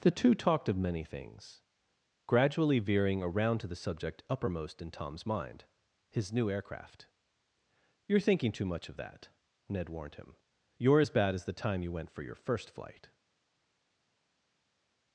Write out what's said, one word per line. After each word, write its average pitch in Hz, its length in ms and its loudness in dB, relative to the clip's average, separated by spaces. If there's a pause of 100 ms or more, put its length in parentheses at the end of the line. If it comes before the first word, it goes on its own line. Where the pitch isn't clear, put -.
The 185 100 6
two 247 220 6
talked - 340 2
of 101 100 0
many 87 260 0
things, 55 580 -14 (640)
gradually 143 540 4
veering 98 420 2
around 107 380 0
to 107 80 -8
the 87 80 -6
subject 82 560 -8
uppermost 87 500 -4
in 85 80 -10
Tom's 78 380 -10
mind 76 380 -6 (440)
his 104 240 -6
new 117 160 0
aircraft. - 560 -8 (1000)
"You're 202 200 4
thinking 165 240 2
too 104 140 -4
much 85 240 -6
of 69 80 -14
that." - 320 -14 (400)
Ned 90 200 -4
warned 80 260 -10
him. - 180 -18 (460)
"You're 139 220 6
as 151 100 2
bad 98 240 4
as 92 100 -4
the - 160 -8
time 95 220 0
you 87 100 -4
went 80 180 -6
for - 120 -12
your 60 120 -10
first - 360 -4
flight." - 400 -16 (2000)